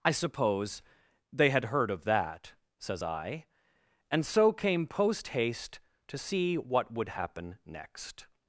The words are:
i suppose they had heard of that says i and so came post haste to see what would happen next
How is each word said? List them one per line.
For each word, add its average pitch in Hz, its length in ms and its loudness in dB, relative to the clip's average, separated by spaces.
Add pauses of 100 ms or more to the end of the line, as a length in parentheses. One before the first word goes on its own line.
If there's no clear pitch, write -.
i 165 80 4
suppose 107 680 0 (500)
they 139 200 4
had 131 140 2
heard 117 260 0
of 85 140 -4
that 87 480 0 (260)
says 92 240 -6
i 82 440 -6 (640)
and 156 140 2
so 220 280 6
came 180 340 0
post 208 400 0
haste - 520 -2 (280)
to 139 100 -8
see 180 400 0
what 123 320 0
would 113 200 -2
happen 87 560 -6
next - 640 -14 (200)